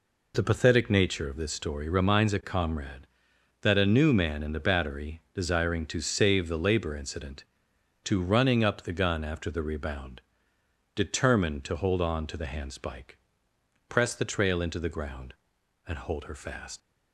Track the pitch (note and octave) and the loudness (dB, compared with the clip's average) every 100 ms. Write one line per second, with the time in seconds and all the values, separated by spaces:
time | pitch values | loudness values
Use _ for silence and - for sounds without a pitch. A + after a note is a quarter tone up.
0 | _ _ _ - G2 G#2+ B2+ B2 A2+ G2 | _ _ _ -2 0 4 6 6 4 4
1 | F2+ - C#2+ C#2 D2+ - E2 D2 D2+ F#2 | 4 0 -6 -4 -6 -6 -6 -4 0 2
2 | F#2 G#2 G#2+ G2 - F#2+ E2 D#2 C2+ C2+ | 4 4 2 0 -2 -2 -2 -4 -8 -14
3 | - _ _ _ _ _ G#2+ G2+ G2 A#2 | -20 _ _ _ _ _ 2 4 6 6
4 | D#3 A2 D#2+ D2+ D2+ D#2 G2 F2+ D2+ C#2 | 6 4 2 -2 -4 -2 2 2 0 -6
5 | D2+ D#2+ _ - E2+ F2 E2+ E2+ D#2+ F2+ | -8 -10 _ -6 0 0 0 -2 -4 -6
6 | - - G#2 G2 E2 E2 F#2 A2 D#2+ D2 | -6 2 4 4 0 0 2 2 0 -8
7 | C#2 - C#2+ C#2 - _ _ _ _ _ | -8 -10 -12 -14 -20 _ _ _ _ _
8 | - G2 F2+ A2 C3 A#2+ G#2+ G#2 - E2+ | -2 0 4 4 4 4 2 0 -8 -2
9 | F2+ D#2+ D2+ D#2+ F#2 E2 D2+ D#2 D#2+ C#2+ | 0 0 -4 -6 -6 -4 -4 -4 -6 -8
10 | C2+ B1 _ _ _ _ _ _ _ - | -10 -16 _ _ _ _ _ _ _ -4
11 | B2 - C3 A#2 E2 D2 - E2 F#2+ F#2 | -2 2 4 4 2 -2 -6 -2 0 2
12 | E2 D#2+ D#2+ D2+ D2+ D2+ C#2+ - - - | 0 0 -4 -8 -8 -6 -8 -10 -12 -12
13 | - - _ _ _ _ _ _ _ - | -18 -20 _ _ _ _ _ _ _ 0
14 | A#2+ - B2 - F#2+ F2+ E2+ F2 D#2+ D#2+ | 0 -2 -4 0 2 2 -2 -2 -4 -4
15 | C#2+ C2 B1+ - _ _ _ _ - D#2 | -8 -8 -14 -18 _ _ _ _ -10 -8
16 | - D2+ - D2+ - D#2 - - _ _ | -6 -6 -8 -12 -10 -12 -14 -16 _ _
17 | _ | _